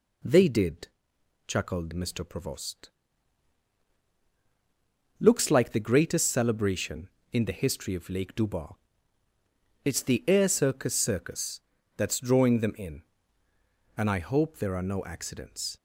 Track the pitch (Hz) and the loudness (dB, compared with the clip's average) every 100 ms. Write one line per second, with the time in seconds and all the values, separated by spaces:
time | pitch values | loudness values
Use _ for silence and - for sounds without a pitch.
0 | _ _ 120 160 185 120 90 76 - _ | _ _ 4 6 6 4 0 -2 -20 _
1 | _ _ _ _ - - - 90 82 82 | _ _ _ _ -6 -4 -4 -6 -4 -6
2 | 90 - 85 - 82 67 - - - _ | -6 -8 -10 -10 -10 -10 -12 -14 -20 _
3 | _ _ _ _ _ _ _ _ _ _ | _ _ _ _ _ _ _ _ _ _
4 | _ _ _ _ _ _ _ _ _ _ | _ _ _ _ _ _ _ _ _ _
5 | _ _ 214 240 - 147 120 117 107 127 | _ _ 4 4 4 4 4 -2 2 2
6 | 160 165 - 131 117 110 101 92 - 76 | 4 0 0 0 0 0 -2 -2 -6 -10
7 | 90 _ _ 123 113 92 135 - - 90 | -14 _ _ -2 -2 -2 -4 -2 -6 -6
8 | - 92 92 - 110 92 78 - _ _ | -6 -6 -4 -2 -2 -2 -10 -18 _ _
9 | _ _ _ _ _ _ _ _ 143 - | _ _ _ _ _ _ _ _ -2 -2
10 | - 120 - 196 196 - 135 131 127 - | 2 2 4 4 4 2 0 0 -4 -2
11 | - 92 - - - - _ _ _ - | 0 -2 -6 -10 -10 -12 _ _ _ -4
12 | 104 - 123 131 127 120 110 - 90 71 | -4 -2 2 4 6 4 0 -4 -12 -12
13 | _ _ _ _ _ _ _ _ _ - | _ _ _ _ _ _ _ _ _ -2
14 | 107 98 85 139 156 - 104 92 92 98 | -2 -2 0 0 0 -2 -4 -2 -4 -4
15 | - 82 - 73 69 - - - | -6 -10 -10 -12 -14 -10 -10 -8